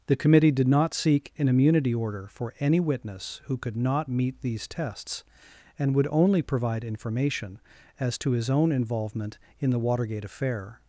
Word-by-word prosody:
The 140 Hz, -, +4 dB
committee 155 Hz, +3 st, +7 dB
did 130 Hz, -2 st, +1 dB
not 145 Hz, +5 st, +4 dB
seek 145 Hz, -3 st, +1 dB
an 145 Hz, -3 st, +1 dB
immunity 135 Hz, 0 st, +4 dB
order 105 Hz, -4 st, -5 dB
for 120 Hz, 0 st, -7 dB
any 150 Hz, +4 st, +3 dB
witness 120 Hz, -, -4 dB
who 130 Hz, -, -3 dB
could 120 Hz, -2 st, -7 dB
not 130 Hz, +4 st, 0 dB
meet 125 Hz, +2 st, -2 dB
these 115 Hz, -5 st, -5 dB
tests -, -, -6 dB, 0.5 s
and 140 Hz, -1 st, +1 dB
would 140 Hz, +1 st, +3 dB
only 170 Hz, +4 st, +4 dB
provide 120 Hz, -5 st, -2 dB
information 115 Hz, -1 st, -4 dB, 0.4 s
as 125 Hz, -3 st, -2 dB
to 135 Hz, -, -1 dB
his 120 Hz, +1 st, -1 dB
own 155 Hz, +4 st, +3 dB
involvement 110 Hz, -4 st, -3 dB, 0.2 s
in 135 Hz, -3 st, +1 dB
the 120 Hz, -, +1 dB
Watergate 115 Hz, -3 st, -2 dB
affair. 110 Hz, 0 st, -6 dB
125 Hz, 170 wpm, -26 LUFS, 115-145 Hz, 0.5 s, committee